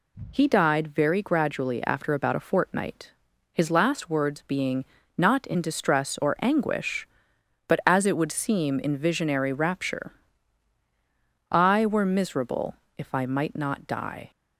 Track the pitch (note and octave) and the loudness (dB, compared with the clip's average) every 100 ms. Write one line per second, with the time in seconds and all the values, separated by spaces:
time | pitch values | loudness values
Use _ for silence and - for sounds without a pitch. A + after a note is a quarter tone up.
0 | _ - - - C#4+ G#3+ D#3+ D3+ D#3+ D3+ | _ -16 -8 0 2 4 4 2 -2 0
1 | D3+ F#3+ G3+ E3+ D3+ - B2+ A#2+ - C#3 | 2 2 0 0 0 -2 -4 -2 -2 -2
2 | - C#3+ B2+ C#3 - F#3+ - - - - | -2 -2 0 -2 0 -2 0 -4 -8 -12
3 | - _ _ _ _ - D#3 E3 A3 C#4+ | -20 _ _ _ _ -2 2 2 2 0
4 | - D#3 D3 D3 - C#3 C3+ C3 - _ | -4 -2 -2 -4 -4 -2 0 -2 -6 _
5 | _ - F#3 C4 - F3 E3 - - C#3 | _ 2 2 2 0 -4 -2 -4 2 2
6 | C#3+ - C#3+ - A#3+ D4+ - - - - | 0 -2 -2 0 0 2 0 -4 -4 -8
7 | - _ _ _ _ _ - E3 - F#3 | -10 _ _ _ _ _ 0 2 6 4
8 | G3+ D#3 D#3+ - - G#3 D3 C3+ D3 C#3+ | 2 0 -2 -2 -2 0 0 0 -2 -2
9 | D#3+ D#3+ D#3+ C3+ C3+ C3+ D#3+ F3+ - - | -2 0 -2 0 -2 0 -2 -2 -6 -8
10 | - _ _ _ _ _ _ _ _ _ | -12 _ _ _ _ _ _ _ _ _
11 | _ _ _ _ _ E3+ F#3 G3+ A3 G#3 | _ _ _ _ _ 4 4 4 2 2
12 | F#3+ F#3 F3+ C#3 A#2+ - - - _ - | 2 0 0 -4 -4 -4 -6 -10 _ -14
13 | C#3 C3+ C3 C3+ D#3 - C#3+ - - A2+ | -6 -4 -2 -2 -2 -4 -4 -6 -6 -8
14 | - - - _ _ | -8 -12 -16 _ _